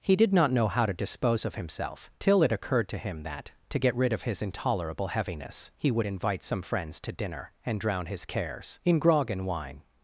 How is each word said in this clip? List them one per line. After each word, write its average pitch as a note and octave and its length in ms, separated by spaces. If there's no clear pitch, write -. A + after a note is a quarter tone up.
He F#3+ 120
did G3 180
not D#3 180
know A#2+ 160
how A2+ 200
to G2 60
dispose A#2 520
of A2 80
himself, - 640
till G3 240
it B2+ 100
occurred A2+ 380
to - 80
him E2+ 240
that, D#2 300
to - 80
get A#2+ 180
rid B2 160
of G#2+ 120
his A2+ 180
intolerable F#2+ 680
heaviness, E2+ 680
he C#3+ 140
would A2 160
invite G2+ 360
some F#2+ 200
friends E2+ 400
to - 100
dinner E2+ 400
and A2 160
drown F#2 240
his F2+ 180
cares - 600
in E3+ 120
grog D3 320
and F#2+ 160
wine. D2 360